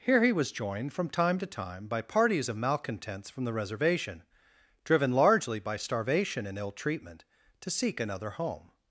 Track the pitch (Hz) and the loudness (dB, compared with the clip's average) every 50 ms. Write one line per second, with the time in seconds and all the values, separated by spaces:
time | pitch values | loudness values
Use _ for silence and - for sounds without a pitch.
0 | - - 269 247 226 247 226 170 139 - - - 113 101 98 104 123 147 - - | 4 4 6 6 6 6 4 2 0 0 -2 -4 -4 -4 -2 -4 -4 -4 -2 -2
1 | 180 156 - - 170 175 185 185 190 185 - - 95 90 90 95 104 107 117 113 | -4 -2 2 2 2 4 2 0 -2 -6 -6 -8 -6 -6 -8 -10 -6 -4 -4 -4
2 | 110 - - 214 226 233 208 151 120 104 101 107 117 131 147 147 - - 113 98 | -4 2 4 4 4 6 4 0 0 -2 -2 -2 0 0 0 -2 -2 -6 -6 -6
3 | - 110 98 98 104 - - - 127 120 113 110 104 95 110 107 147 165 175 165 | -6 -8 -8 -8 -10 -12 -6 -4 -4 -2 -2 -2 -2 -4 -2 0 2 2 2 0
4 | - - 87 80 - _ _ _ _ _ _ _ _ _ _ _ _ - 160 143 | -2 -8 -10 -12 -16 _ _ _ _ _ _ _ _ _ _ _ _ 2 4 4
5 | 139 127 123 127 147 190 220 202 - 127 113 107 95 110 107 101 - - 135 117 | 4 2 4 6 6 6 6 4 0 -4 -6 -4 -4 -6 -6 -6 -4 -2 -2 -2
6 | 110 120 143 180 202 - - 131 107 98 98 101 104 101 - - - 147 156 - | 0 2 0 0 0 -2 -4 -4 -4 -4 -4 -4 -6 -6 -8 -4 -4 -4 -4 -4
7 | - 87 82 80 - _ _ _ _ _ _ _ - 185 - - 262 226 - - | -8 -14 -16 -18 -20 _ _ _ _ _ _ _ -8 -6 -4 -2 -2 -2 0 -2
8 | 117 104 98 92 107 107 - - 165 156 87 69 - - _ _ _ _ | -4 -4 -4 -6 -6 -8 -6 -4 -4 -4 -4 -8 -12 -20 _ _ _ _